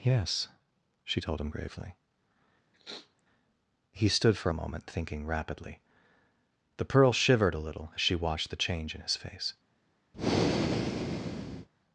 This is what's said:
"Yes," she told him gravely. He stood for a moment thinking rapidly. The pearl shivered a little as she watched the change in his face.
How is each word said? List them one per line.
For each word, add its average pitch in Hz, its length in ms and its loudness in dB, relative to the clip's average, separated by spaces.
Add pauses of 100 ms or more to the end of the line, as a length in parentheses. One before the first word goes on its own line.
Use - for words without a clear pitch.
"Yes," 123 460 2 (560)
she - 180 -2
told 76 180 -2
him 73 100 -2
gravely. 78 480 -8 (2000)
He - 160 2
stood 104 300 4
for - 120 -2
a 87 60 2
moment 80 320 -4
thinking 76 420 -6
rapidly. 78 540 -6 (960)
The 90 80 -2
pearl 131 280 8
shivered 107 400 6
a 80 60 -4
little 78 360 -8
as - 60 -8
she - 140 2
watched 80 360 -2
the - 60 -6
change 78 380 -4
in - 60 -12
his - 160 -4
face. - 380 -8 (2500)